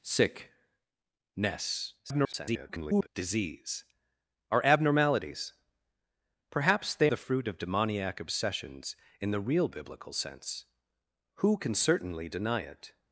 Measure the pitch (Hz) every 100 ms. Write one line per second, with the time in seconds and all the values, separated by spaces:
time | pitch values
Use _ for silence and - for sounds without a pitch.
0 | - - 107 - - _ _ _ _ _
1 | _ _ _ - 101 - - - - _
2 | - 143 139 - 73 - 67 82 78 208
3 | - - 90 110 90 67 - - _ _
4 | _ _ _ _ _ 117 135 151 151 147
5 | 147 131 73 - - _ _ _ _ _
6 | _ _ _ _ _ 143 143 208 - -
7 | 151 117 - 131 117 90 90 98 110 104
8 | 95 - 80 - 107 - 71 67 - -
9 | _ _ 101 104 101 165 165 78 71 69
10 | - - - 67 - - - _ _ _
11 | _ _ _ - 202 208 - 104 - 170
12 | 90 82 82 87 110 117 73 71 - _
13 | _